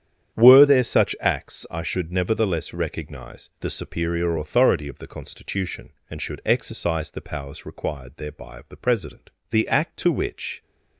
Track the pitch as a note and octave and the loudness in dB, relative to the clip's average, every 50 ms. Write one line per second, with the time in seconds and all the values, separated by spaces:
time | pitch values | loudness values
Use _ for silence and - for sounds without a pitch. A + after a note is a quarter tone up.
0 | _ _ _ _ _ _ _ - A2+ B2 C3 C3+ C#3+ C#3 C#3+ C3 B2 - - A#2+ | _ _ _ _ _ _ _ 8 10 10 12 10 10 8 6 2 2 2 2 2
1 | G#2 - - - - F2+ D2+ - - - - - - - - E2 E2 - - F#2+ | 2 2 -2 -2 -2 -2 -2 -2 -8 -14 -14 -14 -12 -8 -6 -6 -6 -4 -4 -4
2 | E2+ E2 F2+ F#2 F2+ G#2 A2+ G2 A2 G2 F2 E2 - - - E2+ E2+ D2+ - E2 | -4 -2 -2 -2 0 0 0 0 0 0 0 -2 -4 -6 -4 -4 -4 -4 -4 -8
3 | D2+ D2+ D2 C2+ A#1+ A1+ A1 - - - _ _ - - - - - - - E2+ | -10 -8 -10 -12 -12 -12 -14 -16 -18 -20 _ _ -6 -6 -4 -4 -8 -6 -4 -2
4 | E2+ E2 E2+ E2+ F2 E2+ E2 D#2+ D#2 - - B2 C3 B2 F#2+ D2+ D2 C#2+ C2+ _ | -2 0 0 0 0 0 0 -2 -4 0 2 4 4 4 2 0 -2 -10 -10 _
5 | C#2+ - - D2+ C2+ - - - - - - G2+ F#2+ F2+ - - A1+ - _ _ | -14 -12 -12 -12 -12 -12 -14 -12 -12 -6 -4 -4 -4 -4 -6 -12 -14 -18 _ _
6 | _ _ - - - - D2+ - _ - A#2 B2+ - - A2+ - - E2+ E2 D#2+ | _ _ -10 -10 -6 -8 -8 -6 _ -2 -2 0 -2 -8 -8 -2 -2 0 0 0
7 | D2+ - _ - - - D#2+ C#2+ C#2+ C#2 C#2+ - - E2+ - - - E2 D2 C#2 | -4 -6 _ -12 -8 -6 -8 -6 -6 -8 -12 -12 -12 -14 -10 -4 -4 -4 -4 -4
8 | B1+ B1+ C2+ - D2+ D2+ C#2+ - B1+ A#1+ A#1+ B1 - _ - - - B2+ B2 G#2+ | -12 -16 -10 -8 -8 -8 -8 -10 -14 -12 -12 -16 -14 _ -18 -4 0 0 0 0
9 | D#2 C#2+ - - _ - _ _ _ _ - A2 A2 - - C#3 E3 _ _ - | -2 -10 -14 -16 _ -20 _ _ _ _ 0 0 2 2 0 -2 -2 _ _ -2
10 | - F3+ C#3+ G2+ D2+ A#1 - - - - - - _ _ _ _ _ _ _ | 0 0 0 2 -2 -2 -4 -8 -10 -10 -10 -12 _ _ _ _ _ _ _